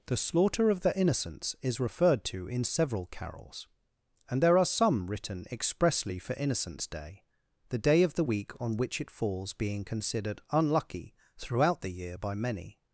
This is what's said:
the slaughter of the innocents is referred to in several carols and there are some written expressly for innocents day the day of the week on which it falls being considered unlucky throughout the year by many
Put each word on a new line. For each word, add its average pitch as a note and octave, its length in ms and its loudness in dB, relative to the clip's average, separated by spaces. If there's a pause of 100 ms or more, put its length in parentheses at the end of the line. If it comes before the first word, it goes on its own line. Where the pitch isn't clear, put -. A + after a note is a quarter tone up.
the B2 100 0
slaughter G3+ 520 2
of F#3 120 2
the - 180 2
innocents C3 640 0
is B2 180 -2
referred C3 460 2
to F#2 220 -6
in B2 160 -2
several A#2 420 0
carols - 640 -12 (640)
and C3 120 0
there E3+ 160 6
are F#3 80 6
some D3 420 2
written F#2+ 440 -6
expressly A2 680 0
for - 140 -8
innocents B2+ 540 -4
day D#2+ 360 -10 (460)
the B2+ 80 -4
day D3+ 260 4
of E3 120 0
the E3+ 80 2
week A2+ 400 -2
on A2+ 160 -2
which B2 240 -2
it - 100 -8
falls G2 420 -4
being G#2 320 -4
considered G#2+ 580 -4 (120)
unlucky D3+ 600 0 (220)
throughout C#3+ 440 0
the F#2+ 100 -6
year F2+ 260 -8
by G2+ 200 -4
many G#2 440 -6 (140)